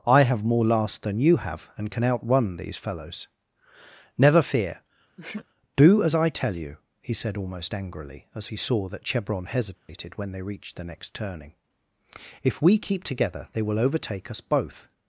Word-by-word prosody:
I 130 +3 +8
have 125 -5 0
more 115 0 +2
last 110 -1 +2
than 105 0 -3
you 165 +6 +6
have - - -9
and 105 0 -7
can 120 - -3
outrun 120 -5 +1
these - - -6
fellows, - - -6 0.9
never 145 +6 +8
fear. 145 - -2 1.0
Do 180 +10 +8
as 160 0 +3
I 165 0 +3
tell 130 - -3
you," 75 -3 -10 0.2
he - - -5
said 110 -3 +1
almost 90 -1 -5
angrily 85 -8 -11
as 105 -2 0
he 110 - -8
saw 105 -4 +3
that - - -11
Chebron 105 -7 -3
hesitated 90 -7 -4
when 100 -2 -7
they 95 0 -9
reached 100 +1 -10
the 90 - -10
next 85 0 -11
turning. 85 -8 -9 0.9
"If - - -1
we 180 +8 +7
keep 195 -4 -4
together 135 -3 -2
they 110 - -2
will 105 0 -2
overtake 120 - -1
us - - +1
both." - - -3
110 Hz, 175 wpm, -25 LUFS, 95-130 Hz, 1.0 s, I